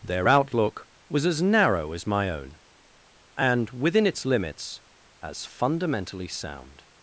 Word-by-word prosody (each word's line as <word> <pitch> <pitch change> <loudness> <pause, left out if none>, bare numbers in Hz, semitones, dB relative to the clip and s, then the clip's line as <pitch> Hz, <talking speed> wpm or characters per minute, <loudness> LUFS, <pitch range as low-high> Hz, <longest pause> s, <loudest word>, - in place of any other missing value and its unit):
Their 90 0 0
outlook 135 -6 +3 0.2
was 145 +2 0
as 170 -3 +1
narrow 140 - +3
as 85 +3 -9
my 100 -1 0
own, 75 -3 -9 0.8
and, 125 -4 +2
within 170 - +2
its 175 - -2
limits, 100 - -3 0.4
as - - -9
fundamentally 125 - -3
sound. 65 -5 -11
115 Hz, 130 wpm, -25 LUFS, 90-150 Hz, 0.8 s, outlook